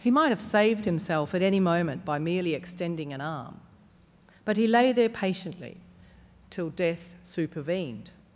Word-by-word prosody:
He 245 - +2
might 300 +5 +6
have 220 -3 0
saved 215 0 +3
himself 165 -3 -1
at 180 - +1
any 195 0 +4
moment 170 -5 +1
by 150 -1 -2
merely 170 +1 -1
extending 170 -4 -6
an 135 - -9
arm; 150 -4 -8 0.8
but 215 -1 0
he 225 - +4
lay 240 +3 +6
there 240 -2 +4
patiently 190 -5 -5 0.7
till 170 - -6
death 170 +1 -3
supervened. 165 - -5
175 Hz, 150 wpm, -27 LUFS, 160-210 Hz, 0.8 s, might